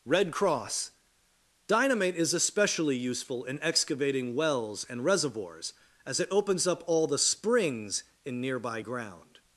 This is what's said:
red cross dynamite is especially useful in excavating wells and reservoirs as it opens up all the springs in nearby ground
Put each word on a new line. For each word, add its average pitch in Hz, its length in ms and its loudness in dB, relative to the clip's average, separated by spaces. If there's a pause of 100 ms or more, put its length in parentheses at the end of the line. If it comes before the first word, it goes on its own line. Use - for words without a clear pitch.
red 165 300 2
cross 147 600 0 (760)
dynamite 214 480 2
is 165 160 2
especially 165 640 2
useful 123 480 -4
in 139 160 -6
excavating 139 720 0
wells 123 540 0
and 123 160 -8
reservoirs 110 720 -2 (320)
as 131 140 -4
it 175 120 0
opens 196 340 2
up 170 200 0
all 160 200 4
the 139 120 0
springs 147 880 0 (200)
in 123 160 -6
nearby 123 400 -4
ground 107 600 -10 (160)